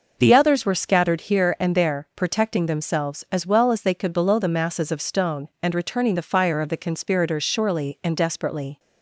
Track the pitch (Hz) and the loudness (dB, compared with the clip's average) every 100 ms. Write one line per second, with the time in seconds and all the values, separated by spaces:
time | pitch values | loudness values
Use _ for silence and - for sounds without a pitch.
0 | _ _ 220 247 294 277 202 180 - 185 | _ _ 6 8 6 2 0 -4 2 2
1 | 175 170 - 202 180 - 180 175 170 143 | 2 -2 0 0 2 0 0 2 0 -2
2 | - - 175 - 220 196 165 151 - 160 | -10 -6 -4 -2 -2 0 -2 -2 -2 -2
3 | 143 147 - 185 175 214 247 226 190 180 | -2 -8 -6 -6 0 2 2 2 -2 -2
4 | 185 170 180 214 185 165 165 - 156 151 | -2 0 2 2 0 0 -2 -4 -4 -4
5 | - 196 180 147 147 _ 175 175 170 247 | -2 -2 -2 -4 -10 _ -4 -2 -4 -2
6 | 247 175 - 190 185 151 151 160 170 160 | 0 0 0 0 2 0 -2 -4 -4 -6
7 | - 185 165 156 - - 214 170 143 - | -2 0 0 -2 -2 -2 -2 -2 -4 -4
8 | 170 165 165 - 151 151 139 147 _ _ | -4 0 -2 -2 -4 -4 -8 -12 _ _